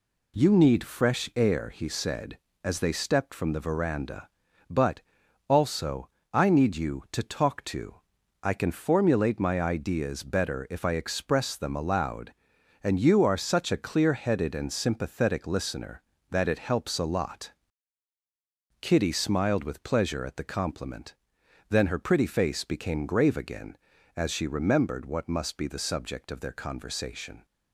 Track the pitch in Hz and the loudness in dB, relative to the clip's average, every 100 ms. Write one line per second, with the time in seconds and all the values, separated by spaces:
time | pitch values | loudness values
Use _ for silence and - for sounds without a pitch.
0 | _ _ _ 104 165 202 147 117 - - | _ _ _ 2 6 8 8 6 0 0
1 | 123 127 - - 110 76 57 - 80 - | 2 2 -4 2 2 2 -4 -8 -6 -4
2 | - 60 52 - _ _ 92 87 87 - | -4 -6 -8 -16 _ _ -6 -2 -2 -2
3 | - 143 - - 80 78 80 80 82 76 | 0 0 0 -4 -4 -2 -2 -2 -2 -4
4 | 67 50 - _ _ _ _ 107 123 - | -6 -10 -18 _ _ _ _ 0 0 0
5 | _ _ _ _ - 143 147 - 73 67 | _ _ _ _ 2 2 2 -2 -4 -6
6 | 64 _ _ 127 196 160 127 80 78 67 | -10 _ _ 2 4 6 4 2 -4 -4
7 | - - - - 143 - - 69 52 - | -6 -8 -6 0 0 0 -10 -10 -10 -18
8 | _ _ _ _ 98 95 92 - - 180 | _ _ _ _ -4 0 -2 -2 0 4
9 | 190 120 110 110 92 90 85 85 71 85 | 4 4 2 0 0 0 0 -2 -2 -2
10 | 69 69 69 95 82 65 65 87 90 82 | -2 -6 -4 -2 -2 -4 -8 -4 -2 -2
11 | - - - 135 127 - 73 69 80 95 | -4 -8 0 0 0 -6 -4 -4 0 0
12 | 71 57 62 _ _ _ _ _ 101 95 | -2 -6 -14 _ _ _ _ _ 0 4
13 | 131 208 131 95 - 175 - 90 - 160 | 6 6 4 2 0 -2 0 -6 -2 2
14 | 156 135 123 107 80 76 71 - 123 110 | 2 2 -2 0 0 -2 -6 -2 -2 -2
15 | 87 - 110 82 - 92 - 67 52 57 | -6 0 0 0 -2 -4 -2 -8 -12 -16
16 | _ _ _ 92 87 78 - 120 - - | _ _ _ 0 0 0 0 -2 -2 -4
17 | 80 90 - - - _ _ _ _ _ | -2 -2 -4 -10 -18 _ _ _ _ _
18 | _ _ _ _ _ _ _ _ - 175 | _ _ _ _ _ _ _ _ 2 4
19 | 98 76 - 98 101 101 71 73 - 123 | 4 0 0 2 2 0 -2 -10 -2 0
20 | 92 71 65 - - - 90 - 67 58 | 0 -2 -6 -10 -8 -4 -4 -6 -12 -12
21 | - _ _ _ _ _ _ 107 95 85 | -16 _ _ _ _ _ _ 2 4 0
22 | - 175 101 - 85 67 - 78 - 78 | 2 2 4 2 0 0 -6 -6 -4 -4
23 | 71 95 151 76 64 53 52 - _ _ | 0 2 2 0 -8 -12 -14 -18 _ _
24 | _ - 82 - 78 73 85 147 123 64 | _ -6 -4 -2 -4 0 2 2 2 -4
25 | 67 80 - 85 78 - 73 69 - 76 | -6 -6 -2 -4 -4 -6 -8 -6 -6 -6
26 | 64 65 - 69 67 - 71 65 65 - | -6 -12 -12 -10 -10 -8 -10 -10 -10 -8
27 | 65 - - 55 _ _ _ | -8 -10 -16 -18 _ _ _